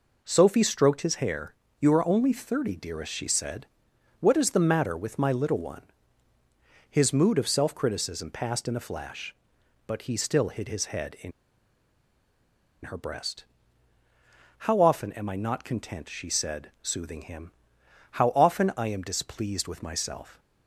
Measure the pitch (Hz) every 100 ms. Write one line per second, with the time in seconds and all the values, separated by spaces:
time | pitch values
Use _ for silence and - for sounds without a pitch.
0 | _ _ - - 190 - - - 143 147
1 | 170 - 113 73 73 _ _ _ 147 156
2 | 170 208 262 240 - 262 240 87 85 80
3 | - - - - 73 76 - _ _ _
4 | _ _ 185 311 254 190 165 160 110 82
5 | 110 - 139 127 151 117 80 76 - _
6 | _ _ _ _ _ _ _ _ _ 151
7 | 139 135 190 165 120 - 151 - 127 98
8 | - 82 82 - 117 120 - 117 - 80
9 | 71 - - _ _ _ _ _ - 110
10 | - 110 - 156 98 - 101 104 - 95
11 | 71 - - - _ _ _ _ _ _
12 | _ _ _ _ _ _ _ _ - 90
13 | - 62 - - _ _ _ _ _ _
14 | _ _ _ _ - _ - 220 170 -
15 | 101 110 104 95 110 127 - 110 - 85
16 | 71 - 85 - 82 76 - _ - 95
17 | 82 78 - 82 85 _ _ _ _ _
18 | _ - 123 139 165 - 190 - 113 101
19 | 92 - - - 107 95 - - 82 87
20 | - - - - _ _